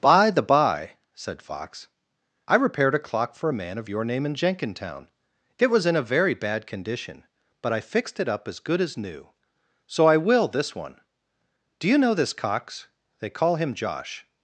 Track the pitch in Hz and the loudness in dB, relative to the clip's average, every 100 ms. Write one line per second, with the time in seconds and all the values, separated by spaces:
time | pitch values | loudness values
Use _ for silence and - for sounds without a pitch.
0 | 135 175 214 170 110 143 143 76 80 _ | 8 6 6 2 4 4 4 0 -8 _
1 | _ - - 78 - 73 80 - - _ | _ -12 -10 -10 -12 -12 -12 -16 -20 _
2 | _ _ _ _ - 208 269 - 135 147 | _ _ _ _ 0 2 2 2 2 2
3 | - 110 120 - 165 123 87 104 107 104 | -2 -2 -2 -4 -4 -4 -6 -8 -6 -6
4 | 113 123 147 147 175 185 123 92 90 71 | -4 -4 -4 -2 -2 -2 -8 -8 -10 -12
5 | 71 _ _ _ _ _ 254 226 175 165 | -16 _ _ _ _ _ 2 4 4 0
6 | 113 135 185 120 107 110 - 101 92 120 | 2 0 0 -2 -4 -4 -6 -8 -6 -8
7 | - 69 _ _ _ _ 120 110 - 220 | -10 -16 _ _ _ _ -4 -4 -2 -2
8 | 247 - 151 104 - 90 - 175 170 - | -2 -6 -2 -2 -6 -10 -4 -2 -2 -4
9 | 98 76 - _ _ _ _ _ _ - | -10 -10 -16 _ _ _ _ _ _ 4
10 | 160 156 170 247 170 131 147 - 71 65 | 6 6 4 2 2 -2 -4 -8 -12 -14
11 | _ _ _ _ _ _ _ _ 175 285 | _ _ _ _ _ _ _ _ 0 2
12 | 247 196 127 - 107 107 - - - _ | 2 2 -2 -2 -4 -4 -6 -20 -20 _
13 | _ _ 107 - 165 165 160 107 107 71 | _ _ -12 -2 0 0 -2 -4 -6 -6
14 | - - _ _ | -10 -16 _ _